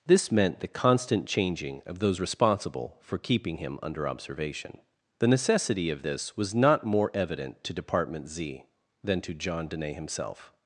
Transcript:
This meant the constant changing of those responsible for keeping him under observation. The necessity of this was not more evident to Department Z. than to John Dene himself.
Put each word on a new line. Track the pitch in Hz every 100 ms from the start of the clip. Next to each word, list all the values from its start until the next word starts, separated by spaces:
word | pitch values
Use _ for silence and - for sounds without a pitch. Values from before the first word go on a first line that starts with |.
This | - 190 -
meant | 107 95 -
the | 90
constant | - 127 123 - 107 -
changing | - 92 85 73 69
of | - 90
those | 101 92
responsible | 90 - 113 98 87 65 60 -
for | - 95
keeping | - 120 87
him | 80 71 69
under | 78 78 71
observation. | 64 - 71 76 71 - - _ _ _ _
The | 117
necessity | 131 - 220 - 101 82
of | 71
this | 76 69 - -
was | 101
not | 113 135 151
more | 110 104 104
evident | 101 87 78 67 -
to | -
Department | 82 80 92 82 80 73
Z. | 80 78 65 - _ _ _
than | 101 92
to | -
John | 78 90 82 80
Dene | 78 76
himself. | 73 78 - 57 - - _